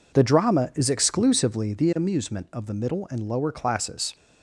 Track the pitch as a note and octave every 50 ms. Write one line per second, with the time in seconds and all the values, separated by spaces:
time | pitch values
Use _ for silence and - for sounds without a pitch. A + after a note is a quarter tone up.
0 | _ _ _ C#3 C3 A2+ C#3 D#3+ G#3 A#3+ G#3 C#3+ B2+ - _ - C3 B2 C3+ -
1 | - - - F#3 A3 C4+ B3 - - A#2+ G#2+ A2+ A2 G#2 G#2 G#2 D#3 E3+ E3+ E3
2 | E3+ F#3+ G3+ D3 G#2+ - A2+ F#2+ F2+ _ - B2 G#2+ G#2 G#2 G2+ A2+ B2 D#3 F#3+
3 | G3 - C3 A#2 G#2+ G#2 A#2 B2+ C#3+ D#3 D3 - - B2 A2+ G#2 - - - -
4 | - - - _ _ _ _ _